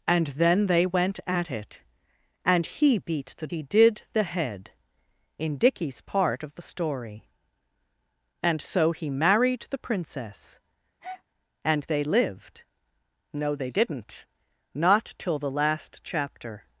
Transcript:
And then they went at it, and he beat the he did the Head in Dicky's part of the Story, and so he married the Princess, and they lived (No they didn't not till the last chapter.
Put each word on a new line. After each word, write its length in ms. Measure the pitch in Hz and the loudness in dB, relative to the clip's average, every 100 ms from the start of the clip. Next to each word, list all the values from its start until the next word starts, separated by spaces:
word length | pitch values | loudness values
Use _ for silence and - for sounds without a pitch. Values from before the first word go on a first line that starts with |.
| - | 2
And 200 | 175 147 | 2 2
then 400 | 135 170 185 202 | 2 4 4 4
they 180 | 170 | 2
went 340 | 180 180 185 185 - | 2 0 0 -2 -4
at 240 | 180 175 | -4 -2
it, 280 | 117 104 - _ _ _ _ _ _ | -6 -8 -18 _ _ _ _ _ _
and 220 | - 180 | 2 2
he 320 | 170 - 294 220 | 2 2 4 4
beat 380 | 147 156 - - | 0 -4 -4 -10
the 100 | 143 | -6
he 160 | 165 | -6
did 400 | 143 214 226 214 _ | 0 6 6 4 _
the 100 | 220 | -4
Head 480 | 170 175 131 98 101 _ _ _ _ _ _ - | -2 -2 -4 -6 -12 _ _ _ _ _ _ -6
in 180 | 156 139 | -4 2
Dicky's 440 | 247 - 151 - | 2 2 -8 -8
part 420 | - 196 165 120 | -4 0 0 0
of 100 | 147 | -8
the 80 | - | -12
Story, 680 | - - 160 135 117 104 _ _ _ _ _ _ _ _ _ _ _ _ | -14 -4 -4 -4 -8 -12 _ _ _ _ _ _ _ _ _ _ _ _
and 180 | 175 156 | -2 -2
so 320 | - 185 165 | -2 2 2
he 180 | 165 151 | 0 -4
married 560 | 139 165 214 254 254 - | 0 2 2 2 -2 -8
the 80 | 262 | -10
Princess, 840 | - 202 165 143 110 - - - _ _ _ _ - 740 _ _ _ _ - | -4 -4 -4 -8 -10 -12 -16 -16 _ _ _ _ -14 -14 _ _ _ _ -2
and 180 | 151 | -2
they 200 | - 151 | -2 -4
lived 600 | 143 208 170 98 - - _ _ _ _ _ _ _ | 2 2 0 -4 -18 -20 _ _ _ _ _ _ _
(No 220 | 147 147 143 | -4 -4 -2
they 160 | 127 | -4
didn't 540 | 147 233 135 - - - _ _ _ _ | 0 -2 -2 -8 -18 -20 _ _ _ _
not 420 | 143 170 208 - - | 0 4 4 2 -8
till 200 | - 151 | -4 -2
the 140 | 143 | -2
last 500 | 139 151 156 - - | 0 0 0 -6 -14
chapter. 600 | - 160 143 _ 120 107 _ _ | -6 -4 -4 _ -12 -12 _ _